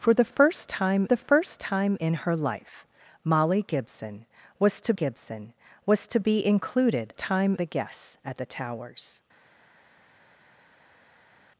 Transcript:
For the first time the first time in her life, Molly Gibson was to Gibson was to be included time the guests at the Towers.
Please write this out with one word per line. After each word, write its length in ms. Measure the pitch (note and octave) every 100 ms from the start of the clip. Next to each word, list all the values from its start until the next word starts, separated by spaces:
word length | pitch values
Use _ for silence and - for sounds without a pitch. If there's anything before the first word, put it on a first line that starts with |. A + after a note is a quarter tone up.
For 140 | -
the 100 | A3+
first 420 | A#3 - D4 - -
time 400 | - F#3+ G3 G3
the 100 | B3
first 420 | - D4 F4+ -
time 400 | - G3 G3+ G3+
in 140 | D#3+
her 200 | E3 -
life, 500 | E3 C#3 B2 - - _ _ - _
Molly 400 | D#3 D#3+ D#3+ G3
Gibson 640 | G3+ C#3+ A#2+ - A2 G#2 - _ - _
was 220 | G3+ -
to 120 | -
Gibson 600 | G#3 C#3+ - - A2 G#2+ _ - -
was 220 | - G#3 -
to 120 | A3+
be 280 | G3 G#3+ -
included 680 | G#3 - B3+ B3+ C3+ A2 -
time 400 | - F#3+ G3 F#3
the 80 |
guests 540 | F3 D3 G#2+ - - -
at 160 | C#3 C3
the 80 |
Towers. 800 | B2 - B2 A#2 B2 B2 - - _ _ _ _ _ _ _ _ _ _ _ _ _ _ _ _ _ _ _ _ _ _ _